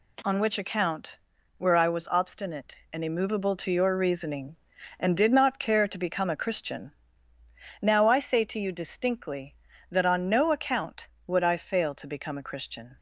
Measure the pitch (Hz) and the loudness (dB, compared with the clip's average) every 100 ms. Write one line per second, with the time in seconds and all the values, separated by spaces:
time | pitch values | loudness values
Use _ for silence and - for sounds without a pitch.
0 | _ - 196 196 214 - 190 220 180 156 | _ -8 -2 0 0 -2 -4 0 0 -2
1 | - - _ _ _ _ 185 170 165 170 | -10 -18 _ _ _ _ 2 4 4 0
2 | - 180 185 - 190 151 - - _ 165 | 0 0 0 -6 -8 -8 -12 -20 _ -6
3 | 160 165 196 214 196 196 - 180 190 185 | -4 -2 -2 0 -2 -2 0 2 2 2
4 | 185 175 156 143 135 - _ - - - | 0 0 -2 -6 -8 -14 _ -20 -20 -2
5 | 185 175 220 262 269 - - 214 202 175 | 0 4 4 6 4 0 0 2 2 -2
6 | 175 - 185 156 - 220 - 123 143 _ | -6 -2 -2 -2 -4 -6 -8 -10 -10 _
7 | _ _ _ _ - _ - - 208 214 | _ _ _ _ -20 _ -20 -2 2 6
8 | 214 262 - 240 214 220 196 175 165 - | 6 6 4 2 0 -2 -4 -4 -4 -2
9 | 247 240 - 143 139 _ _ - _ 185 | -2 -4 -6 -8 -10 _ _ -20 _ 0
10 | 180 180 185 220 320 302 - 240 165 - | 2 2 2 2 4 0 0 -4 -4 -10
11 | - _ - 180 175 175 - 190 156 139 | -16 _ -2 2 2 0 0 0 0 -2
12 | 143 143 - 143 135 139 - - 120 131 | -8 -8 -6 -8 -8 -10 -8 -10 -14 -20